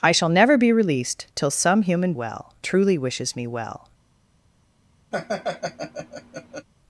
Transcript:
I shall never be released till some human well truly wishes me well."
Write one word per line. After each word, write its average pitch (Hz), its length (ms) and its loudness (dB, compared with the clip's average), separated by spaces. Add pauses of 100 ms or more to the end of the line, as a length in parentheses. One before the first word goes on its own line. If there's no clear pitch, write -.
I 160 80 6
shall 170 180 2
never 220 280 6
be 240 140 4
released 175 640 0
till 143 160 0
some 196 320 2
human 180 300 0
well 117 500 -8
truly 190 380 0
wishes 127 360 -6
me 120 120 -6
well." 117 420 -10 (3000)